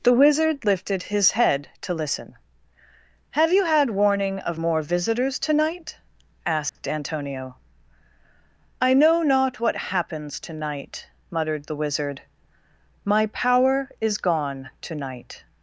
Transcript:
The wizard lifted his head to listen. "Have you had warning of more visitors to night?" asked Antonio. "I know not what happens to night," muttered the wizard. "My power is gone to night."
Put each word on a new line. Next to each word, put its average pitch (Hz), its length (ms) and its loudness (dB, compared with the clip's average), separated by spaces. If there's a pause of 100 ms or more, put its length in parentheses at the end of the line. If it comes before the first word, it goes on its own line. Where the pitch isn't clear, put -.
The 247 100 6
wizard 294 520 4
lifted 190 380 0
his 208 340 0
head 147 320 2 (120)
to - 120 -4
listen. 139 420 -6 (1000)
"Have 320 160 4
you 381 120 4
had 302 260 2
warning 196 480 0
of 165 200 -4
more 165 240 0
visitors 220 600 -2
to 311 120 0
night?" 311 440 -2 (500)
asked 156 400 -4
Antonio. 135 720 -6 (1200)
"I 254 120 4
know 320 300 6
not 262 360 2
what 233 160 0
happens - 640 -4
to - 140 -12
night," 151 560 -8 (220)
muttered 156 340 -2
the 156 100 -6
wizard. 143 460 -4 (840)
"My 214 240 2
power 254 720 2
is 214 200 -2
gone 143 500 -2 (140)
to - 120 -8
night." 131 480 -8 (200)